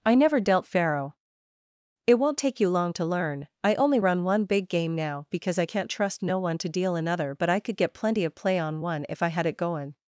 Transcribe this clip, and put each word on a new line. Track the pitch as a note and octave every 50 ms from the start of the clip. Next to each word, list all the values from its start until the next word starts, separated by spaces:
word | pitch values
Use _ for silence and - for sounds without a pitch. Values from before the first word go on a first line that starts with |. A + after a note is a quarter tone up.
| _
"I | A3 A#3+
never | B3+ D4 D#4 D4+ C4
dealt | G3 G#3 F#3+ F#3 -
faro." | - - F3+ E3+ D#3+ D3 C#3+ C#3 C#3+ - _ _ _ _ _ _ _ _ _ _ _ _ _ _ _ _ _ _
"It | - B3
won't | A#3 C4+ D4+ C#4+
take | - - C4+ B3 -
you | G#3+ F3+
long | F3+ F3 F3 F3 E3+
to | - E3+
learn. | E3 F3 F3+ F3 D#3 C#3+ C#3 D3 _ _ _ -
I | G3+ G#3+
only | - C4+ D4 C#4+
run | A#3+ F#3+ F#3 F3+ F3+ F3
one | F#3 G3 G#3+ G#3
big | F#3 G3+ G3+ F#3 -
game | - E3+ E3 E3 E3
now | D#3+ D#3 D3+ C#3+ C#3+ D3 _
because | - F3 - G3 E3 F#3+
I |
can't | E3+ - - G3+ F#3 -
trust | - - G#3 G3 - -
no | F#3+ F#3 F#3 F#3
one | F#3 E3+ E3 E3
to | - F3
deal | D#3 F3+ F#3 F#3 F3
another | E3 D#3+ E3 F3 E3+ D3+ C#3
but | C#3 _ E3+ F3
I | F3 G#3
could | - - G#3
get | - F#3 - _
plenty | - - A3 A3+ A3 F3
of | D#3 _
play | - - F#3+ F#3 F3+
on | D#3+ D#3 D#3 D#3
one | D#3+ F3 E3 D3 D3 -
if | D#3 -
I | F3+ E3+
had | D#3+ F3 E3
it | E3 D3
goin'. | - F3 E3+ E3+ D3+ C#3+ C#3+ D3 _ _ _ _